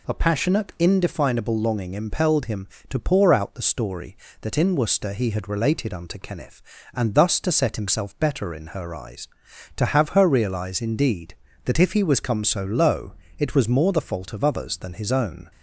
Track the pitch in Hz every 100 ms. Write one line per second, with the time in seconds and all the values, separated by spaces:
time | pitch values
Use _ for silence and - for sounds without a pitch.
0 | - - 165 156 - 196 202 - 175 196
1 | 175 - 135 120 110 110 113 107 90 98
2 | 107 - 156 156 123 101 95 - - 127
3 | - 190 196 120 101 - - - 107 90
4 | 78 - - - 110 143 185 170 113 -
5 | 101 101 120 104 98 104 120 160 - 90
6 | 87 - - 90 - - - - - -
7 | 117 107 175 - - - 117 - 101 -
8 | 101 - 156 135 92 78 80 98 87 80
9 | 58 58 - _ _ - - - 120 147
10 | 156 196 190 131 101 92 92 95 113 110
11 | 139 92 85 - - _ - 123 180 214
12 | 185 139 - 110 107 104 95 113 160 76
13 | 57 - - - 147 147 110 123 180 170
14 | - 92 95 101 143 113 64 - 90 87
15 | 104 131 107 73 - _